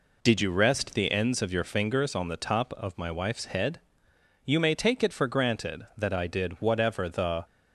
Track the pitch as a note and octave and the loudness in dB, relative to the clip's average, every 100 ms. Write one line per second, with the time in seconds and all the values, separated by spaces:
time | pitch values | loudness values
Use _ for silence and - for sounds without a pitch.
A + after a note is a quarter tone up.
0 | _ _ - G#2 G2+ F2+ A2 C#3 - - | _ _ 4 4 2 4 4 4 -2 -2
1 | F#2+ G2+ A#2 B2+ G2 F2+ E2 G#2+ G#2+ C3 | 0 2 0 0 -2 -2 -2 -2 0 0
2 | C#3+ F#2+ F2 E2 - A2 B2 - G2 - | -2 -4 -4 -6 -2 -2 -2 -6 -8 -6
3 | G2 E2+ F#2+ A#2 - F#2 A#2 E3+ _ _ | -6 -4 -4 -4 -6 -2 -4 -6 _ _
4 | _ _ _ _ - D#3 D#3+ D#3 G#3+ B3 | _ _ _ _ -2 2 2 2 0 2
5 | G3+ - C3 C3+ B2 A2 E2+ D#2 - - | -2 0 0 2 0 0 -4 -8 -14 -4
6 | G2+ F#2 F2 F#2+ F2+ E2+ G#2+ A2+ A2+ - | -2 0 0 -2 -2 -2 0 2 0 0
7 | - - F2 E2+ - _ _ | -4 -2 -2 -2 -6 _ _